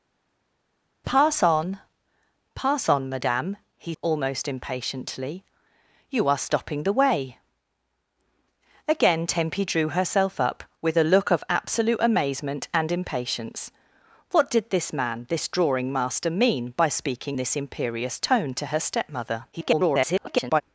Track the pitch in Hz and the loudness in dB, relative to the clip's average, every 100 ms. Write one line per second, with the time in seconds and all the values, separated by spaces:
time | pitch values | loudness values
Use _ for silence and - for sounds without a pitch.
0 | _ _ _ _ _ _ _ _ _ _ | _ _ _ _ _ _ _ _ _ _
1 | - 269 302 - 175 156 170 190 _ _ | 0 2 4 4 2 2 0 -8 _ _
2 | _ _ _ _ _ - 262 294 - 143 | _ _ _ _ _ -4 -2 0 2 2
3 | 135 131 131 120 160 202 _ _ - 160 | 0 -2 0 0 -2 -8 _ _ -10 -4
4 | 165 151 135 135 - 131 - 127 - 131 | -2 0 0 -2 -4 -6 -6 -6 -6 -8
5 | 127 - 131 180 _ _ _ _ _ _ | -10 -8 -8 -8 _ _ _ _ _ _
6 | _ 262 143 139 - 143 - 147 165 214 | _ 0 2 2 2 -2 0 -2 0 2
7 | 269 175 135 - _ _ _ _ _ _ | 2 2 -4 -12 _ _ _ _ _ _
8 | _ _ _ _ _ _ _ _ - 311 | _ _ _ _ _ _ _ _ -2 2
9 | 208 165 165 - 165 202 196 165 156 156 | 4 2 0 -2 -2 -2 0 0 2 0
10 | 180 196 190 - 127 - - _ 165 165 | 2 2 0 0 -2 -2 -16 _ 0 2
11 | 156 190 - 170 - 175 - - 220 233 | 6 4 4 0 2 -2 0 0 0 2
12 | 233 208 143 135 143 143 - 165 160 175 | 2 2 0 -4 -4 -6 -2 -2 0 -2
13 | 180 127 123 - 113 - - _ _ _ | -2 -4 -4 -6 -6 -8 -10 _ _ _
14 | _ - _ 349 285 233 - 185 - 147 | _ -20 _ 2 4 0 0 -2 -2 -4
15 | 123 117 120 156 - - 160 131 127 135 | -4 -4 -4 -4 -2 0 2 2 0 -2
16 | 127 - 165 170 247 139 120 123 160 - | -2 -2 -2 2 2 2 -4 0 0 0
17 | 139 123 - 135 127 143 139 - 123 117 | -4 -4 -4 -4 -4 -4 -6 -4 -4 -2
18 | 123 - - 247 151 127 - 151 - 233 | -6 -6 0 0 0 -6 -2 -2 0 -4
19 | - 139 117 117 - - 156 156 175 143 | -4 -6 -4 -6 -6 -8 0 2 4 2
20 | - 170 - - 123 156 _ | 2 0 0 -4 0 0 _